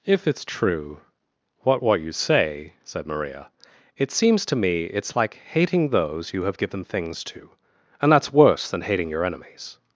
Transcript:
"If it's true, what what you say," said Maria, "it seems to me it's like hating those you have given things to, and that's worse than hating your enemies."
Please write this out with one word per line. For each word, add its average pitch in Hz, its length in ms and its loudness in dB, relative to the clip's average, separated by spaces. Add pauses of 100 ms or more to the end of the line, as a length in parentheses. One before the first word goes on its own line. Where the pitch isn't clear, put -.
"If 196 200 0
it's - 180 0
true, 78 580 -2 (580)
what 127 240 2
what 107 180 4
you 80 100 -6
say," 80 640 0 (100)
said - 220 -8
Maria, 73 460 -6 (440)
"it 139 140 -2
seems 226 380 2
to - 80 -2
me 87 300 0
it's - 300 -6
like 113 240 -2 (120)
hating 170 380 2
those 82 440 -2
you 95 80 -2
have 92 160 -2
given 98 260 -6
things 82 420 -6
to, - 260 -16 (500)
and 147 100 4
that's 139 220 4
worse 135 380 6
than 90 100 -4
hating 90 300 -2
your 80 120 -2
enemies." - 540 -8 (180)